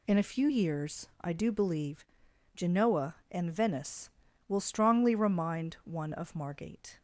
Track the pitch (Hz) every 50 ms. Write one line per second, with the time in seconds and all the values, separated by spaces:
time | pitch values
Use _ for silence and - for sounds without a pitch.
0 | _ - 202 202 202 - - 254 269 302 277 240 196 160 147 143 147 156 - -
1 | - - _ _ - 175 170 165 208 233 214 208 202 190 165 156 147 143 147 -
2 | - _ _ _ - - _ _ _ _ _ - 180 175 175 196 220 240 208 151
3 | 135 151 - - _ _ - 180 175 170 160 175 220 220 165 131 139 - - -
4 | - - _ _ _ _ _ _ _ - 196 202 - - - - 214 226 233 233
5 | 240 240 233 208 220 208 190 175 160 165 165 165 165 165 - - _ - 170 165
6 | 156 156 151 - 170 - - 160 147 139 143 - 160 160 - - - - - -